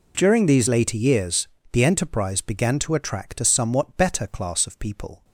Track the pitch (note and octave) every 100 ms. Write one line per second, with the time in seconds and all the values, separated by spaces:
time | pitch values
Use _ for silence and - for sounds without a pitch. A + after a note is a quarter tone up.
0 | _ - F#3 A#3 F#3 C3+ B2+ A#2+ A#2 A2+
1 | B2 A#2+ F2+ - - _ - A#2+ C3 G3
2 | E3+ - F#2+ G2 - F#2+ A#2 C#3+ - D#3
3 | - G2 - - - - A2+ B2+ - -
4 | F#3 - G#2 - F2+ E2+ - - G#2+ G#2
5 | - - _